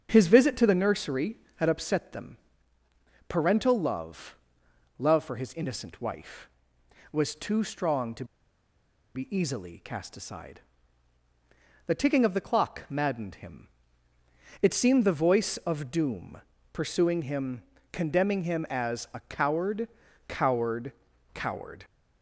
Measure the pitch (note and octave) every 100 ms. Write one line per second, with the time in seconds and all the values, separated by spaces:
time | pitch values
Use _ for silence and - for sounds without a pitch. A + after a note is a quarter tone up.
0 | - A3 E3+ A#3+ C4+ C#4 A3+ F3+ G3 G3+
1 | - C3 F3+ - _ _ D#3+ D#3+ - F#3
2 | - A2+ G#2 A#2 _ _ _ _ _ _
3 | _ _ _ F3 D#3+ G#3+ B3+ A#3+ D3 F2+
4 | D#2+ E2 - - _ _ _ _ _ -
5 | C#3 D#3+ - A2+ C3 E3 D3+ A2+ F#2 -
6 | A#2 D#2+ - - - _ _ _ _ _
7 | - D3+ D3 - - G#3+ G#3 - F3 C#3+
8 | A#2 A2+ C3 _ _ _ _ _ _ _
9 | _ C3 C3+ G3 D#3 B2 F2+ F2 - G#2+
10 | - - - F2+ C#2+ - _ _ _ _
11 | _ _ _ _ _ _ _ _ - E3
12 | C#4 C4+ A3+ F#3 - A3+ C3+ - - C#3
13 | D3 A#2 G2+ - F2+ E2 - _ _ _
14 | _ _ _ _ - - G3 - A#3+ C4+
15 | G3 D3 E3 G3 - - - D3+ C3+ E3
16 | D3 F#2+ - - _ _ _ - D#3 -
17 | E3+ F3 C3+ C#3+ C3 B2 _ _ _ -
18 | E3 E3+ G3 G3 E3+ E3 D#3+ C3 A#2+ A#2+
19 | - A#2+ _ - D3 D#3+ F#3+ G#3+ A3+ _
20 | _ _ - - C#3 A#2+ A#2 A#2 B2+ _
21 | _ _ _ - C3 F#2+ - - - _
22 | _ _